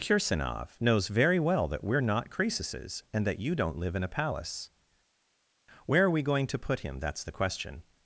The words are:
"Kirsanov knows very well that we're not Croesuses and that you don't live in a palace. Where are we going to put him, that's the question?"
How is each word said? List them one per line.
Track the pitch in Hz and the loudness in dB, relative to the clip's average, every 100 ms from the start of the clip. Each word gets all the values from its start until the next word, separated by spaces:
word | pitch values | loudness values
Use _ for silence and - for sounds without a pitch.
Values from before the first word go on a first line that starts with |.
"Kirsanov | - 208 - 85 65 60 60 - | 2 2 4 0 0 -4 -8 0
knows | 117 110 95 | 4 4 4
very | 104 151 180 | 4 4 4
well | 160 180 80 | 2 2 0
that | 78 | -2
we're | 98 139 | 0 2
not | 120 107 - | 2 0 -2
Croesuses | - 214 - - 64 - - _ | -2 -2 -2 -6 -8 -10 -12 _
and | 110 | 0
that | 104 90 | 0 0
you | 117 | -2
don't | 170 87 82 | 0 0 0
live | 90 | -2
in | 92 | -2
a | 92 | -2
palace. | - 151 78 - - - _ _ _ _ _ _ _ _ _ _ - | -2 -2 -4 -8 -12 -14 _ _ _ _ _ _ _ _ _ _ -16
Where | - 156 | 0 4
are | 190 | 4
we | 160 | 2
going | 143 139 135 | 2 0 0
to | 131 | -4
put | - 131 | -2 -2
him, | 78 67 | -2 -4
that's | 76 - | -6 -6
the | - | -12
question?" | - 95 - - 78 - _ | -4 -4 -2 -10 -12 -18 _